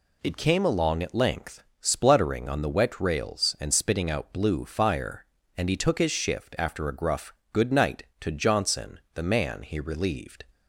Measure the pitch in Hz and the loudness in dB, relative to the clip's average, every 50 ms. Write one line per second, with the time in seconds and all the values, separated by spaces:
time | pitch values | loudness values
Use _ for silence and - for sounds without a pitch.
0 | _ _ _ _ - - 80 - - 147 170 190 202 175 117 87 82 80 80 82 | _ _ _ _ -6 -6 -6 0 2 2 2 4 4 2 2 4 2 2 2 0
1 | 90 - - 110 127 104 76 - - - - - _ _ _ _ - - - - | -2 -2 0 0 2 2 0 -2 -10 -16 -18 -18 _ _ _ _ -4 -4 -2 4
2 | - 123 147 127 92 71 67 60 62 67 71 73 76 76 73 95 117 123 - - | 6 6 6 6 6 0 -2 -6 -6 -6 -4 -2 -2 0 2 2 2 2 0 -2
3 | 92 90 82 69 55 50 - - - - - _ 73 76 - - - - 101 98 | 0 0 0 0 -2 -6 -4 -2 -2 -2 -2 _ -2 0 0 0 2 0 0 0
4 | 90 82 76 73 - _ - 90 101 107 92 67 58 - - - 107 110 90 69 | 0 0 -2 -2 -4 _ -4 0 2 2 2 0 -4 -6 -2 0 2 2 2 0
5 | 64 50 - - - _ _ _ _ _ _ - 90 90 95 90 - 160 160 - | -4 -6 -10 -12 -18 _ _ _ _ _ _ -2 0 0 0 2 2 0 2 2
6 | 170 156 - - - - 76 - - - - - 82 85 - - 78 73 69 - | 0 0 0 -2 -2 -2 -2 -4 -6 -12 -4 -4 -4 -4 -2 -4 -6 -6 -4 -2
7 | 82 80 73 69 - - - _ _ _ - 104 117 123 131 143 117 78 - - | -2 -2 -2 -2 -4 -14 -20 _ _ _ 0 0 2 4 4 4 4 2 0 -8
8 | - _ _ _ - 82 78 73 - 113 107 104 90 - - - 55 50 - - | -16 _ _ _ -6 -6 -4 0 2 2 2 4 2 0 -4 -4 -6 -12 -16 -20
9 | _ _ _ 82 82 90 107 117 87 65 57 50 - - 80 78 69 80 78 78 | _ _ _ -6 -2 0 0 0 0 -2 -6 -10 -10 -8 -8 -6 -6 -6 -4 -2
10 | 95 95 - 127 - - - _ - - _ _ _ | -2 -2 -2 -4 -10 -16 -18 _ -20 -20 _ _ _